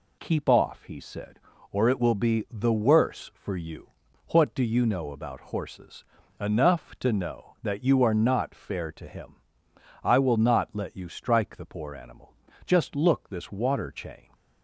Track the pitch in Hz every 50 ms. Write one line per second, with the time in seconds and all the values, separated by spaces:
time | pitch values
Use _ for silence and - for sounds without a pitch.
0 | _ _ _ _ - - 165 151 - - 123 110 76 73 - - - - 80 71
1 | - - - - - - - _ _ - _ _ - _ - 98 110 120 131 -
2 | 120 120 113 98 117 117 113 113 - _ 117 107 117 117 113 107 104 123 156 160
3 | 110 62 - - - - _ _ _ - 95 90 85 80 80 - - _ _ _
4 | _ _ _ _ _ _ - 165 156 - _ - 127 113 113 123 120 113 101 87
5 | 80 73 71 71 80 69 67 65 - - - 101 78 - - - - - - -
6 | _ _ _ _ _ _ _ _ 104 104 104 113 135 175 180 165 - - - _
7 | - 127 110 98 87 80 67 57 - - _ _ - 107 101 104 123 131 135 131
8 | 127 113 110 107 110 123 131 113 82 - - - - - 101 90 85 80 - -
9 | 87 71 - 90 76 - - _ _ _ _ _ _ _ _ _ _ - - -
10 | - 98 120 135 135 131 120 110 113 123 120 104 87 _ - 101 101 - _ 92
11 | 90 85 - - - - 117 113 107 _ - - 82 _ - 87 76 73 71 67
12 | 62 60 60 57 - - _ _ _ _ - - - - 180 175 151 - - 143
13 | 156 175 135 - _ _ 98 87 - - 101 95 117 131 139 120 87 69 - -
14 | - - - - _ _ _ _ _ _ _ _